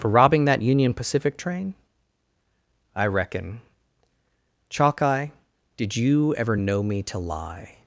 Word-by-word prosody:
"For 115 - 0
robbing 135 +7 +6
that 135 -6 +3
Union 130 +1 +3
Pacific 145 +4 -2
train?" 185 +3 -7 1.2
"I 100 +1 0
reckon." 100 +1 -4 1.1
"Chalkeye, 145 0 +1 0.4
did 115 -1 -4
you 150 +5 +3
ever 115 -2 -1
know 100 0 -1
me 100 -1 -3
to 100 -2 -8
lie?" 85 -2 -10
120 Hz, 120 wpm, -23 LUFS, 100-145 Hz, 1.2 s, robbing